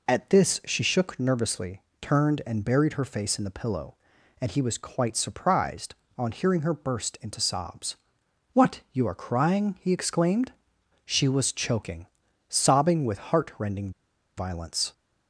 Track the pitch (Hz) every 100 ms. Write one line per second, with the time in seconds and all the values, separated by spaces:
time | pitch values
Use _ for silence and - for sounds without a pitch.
0 | - 127 - 196 180 - - - 120 -
1 | 185 - 127 127 113 - 92 98 _ _
2 | - 143 151 147 - 110 101 131 151 -
3 | 131 113 104 - 98 - 120 87 69 _
4 | _ _ _ _ - 143 123 - - -
5 | 120 - - - 180 175 87 - - -
6 | _ - 120 - 185 185 151 151 135 120
7 | - - 107 107 - 92 87 - - -
8 | _ _ _ _ _ 254 262 - _ 127
9 | 113 - - 123 160 196 208 185 185 180
10 | - - 170 208 254 _ _ _ _ _
11 | - - 139 135 - - - 113 - 82
12 | 90 _ _ _ _ - - 139 160 170
13 | 123 101 - 165 - - 107 98 98 -
14 | _ _ _ - 92 85 82 - - _
15 | _ _